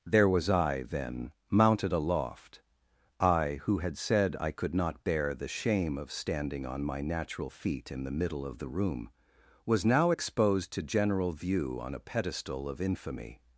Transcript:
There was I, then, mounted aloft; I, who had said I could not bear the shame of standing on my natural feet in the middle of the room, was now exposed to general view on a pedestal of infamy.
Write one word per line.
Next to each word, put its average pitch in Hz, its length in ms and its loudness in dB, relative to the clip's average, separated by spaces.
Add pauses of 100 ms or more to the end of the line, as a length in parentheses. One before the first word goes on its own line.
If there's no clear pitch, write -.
There 101 220 6
was 90 220 4
I, 78 340 2
then, 62 480 -4 (180)
mounted 104 440 6
aloft; 78 680 -2 (580)
I, 80 440 4
who 101 160 2
had 80 180 -4
said 101 420 2
I 80 120 -2
could 78 220 -4
not 87 300 0
bear 73 320 0
the 67 120 -8
shame 90 500 0
of 71 140 -8
standing 71 540 -4
on 67 180 -4
my 71 180 -4
natural 78 480 -4
feet - 420 -6
in 67 120 -6
the 67 80 -6
middle 76 340 -2
of 64 120 -8
the 71 100 -8
room, 67 440 -4 (540)
was 107 200 0
now 147 260 4
exposed 104 640 2
to 95 100 -4
general 98 500 0
view 76 480 -2
on 65 140 -6
a 64 40 -8
pedestal 69 680 -6
of 69 120 -8
infamy. 65 600 -4 (160)